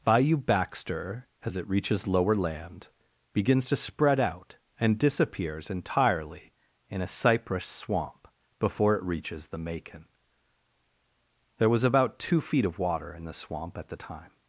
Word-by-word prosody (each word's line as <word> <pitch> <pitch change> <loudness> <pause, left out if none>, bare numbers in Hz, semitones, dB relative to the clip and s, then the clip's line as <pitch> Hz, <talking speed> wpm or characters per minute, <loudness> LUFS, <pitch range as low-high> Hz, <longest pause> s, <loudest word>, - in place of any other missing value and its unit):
Bayou 130 +9 +5
Baxter, 100 - -2 0.2
as - - -5
it 90 0 -5
reaches 100 +1 0
lower 95 +3 +3
land, 85 -1 -5 0.5
begins 130 +5 +3
to 140 - +2
spread 140 0 +3
out 90 -7 -3 0.2
and 110 -2 +3
disappears 90 - 0
entirely 90 -3 -1 0.4
in 95 - -5
a 90 - -3
cypress 115 -6 +2
swamp - - -2 0.3
before 105 0 +2
it 105 - -5
reaches 85 -3 -6
the - - -10
Macon. 80 0 -10 1.5
There 110 - +4
was 115 +1 +3
about 130 0 +4
two 170 -2 +2
feet 140 -5 +1
of 90 - -4
water - - -2
in 85 -1 -13
the 80 - -10
swamp - - -7
at - - -11
the - - -8
time. - - -13
100 Hz, 150 wpm, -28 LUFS, 90-125 Hz, 1.5 s, Bayou